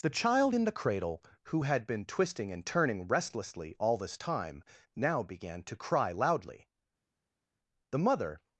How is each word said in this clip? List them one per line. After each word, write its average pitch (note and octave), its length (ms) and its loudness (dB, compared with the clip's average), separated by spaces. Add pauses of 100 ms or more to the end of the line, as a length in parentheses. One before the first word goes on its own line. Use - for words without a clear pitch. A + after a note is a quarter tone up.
The D#3+ 60 2
child B3 460 4
in A#3+ 100 4
the G#3+ 80 4
cradle F2 500 0 (260)
who D#3 180 2
had C3+ 240 0
been G#2 180 -2
twisting A#2+ 460 0
and F2 120 -8
turning A2 440 0
restlessly G2 720 -2
all A2+ 180 2
this F#2+ 180 -6
time F2 480 -6 (320)
now C3+ 300 0
began F2 480 -10
to A#2+ 40 -8
cry B2 360 0
loudly. A#2+ 560 -2 (1200)
The C3 100 -2
mother D3+ 420 0 (200)